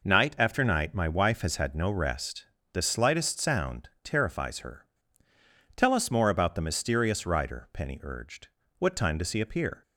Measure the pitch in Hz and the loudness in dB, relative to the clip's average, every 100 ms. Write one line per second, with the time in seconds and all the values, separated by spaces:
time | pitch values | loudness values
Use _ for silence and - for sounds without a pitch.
0 | 101 98 143 - 113 - 123 78 80 101 | 4 4 4 2 2 4 2 2 0 0
1 | 82 82 104 113 87 - 73 73 90 98 | 0 2 2 2 -2 0 -2 0 -2 0
2 | 71 62 - - - _ _ 92 - - | -2 -2 -8 -12 -18 _ _ -4 -2 2
3 | 123 160 160 - - 123 67 60 - _ | 2 2 -2 -4 -2 0 -2 -8 -14 _
4 | - 151 110 - 65 - 64 60 _ _ | -4 0 0 -2 -6 -8 -12 -16 _ _
5 | _ _ _ _ _ _ _ - 254 254 | _ _ _ _ _ _ _ 0 2 2
6 | - 117 107 92 85 - 80 - - 117 | 2 4 4 4 0 0 -4 -4 0 0
7 | 113 104 92 82 65 62 - - 67 69 | 0 -2 0 -2 -2 -8 -12 -8 -8 -8
8 | 73 62 - - - _ _ _ 185 185 | -10 -10 -12 -18 -20 _ _ _ -2 2
9 | 90 78 87 110 110 170 139 - _ | 0 0 -2 -2 -2 -2 -4 -6 _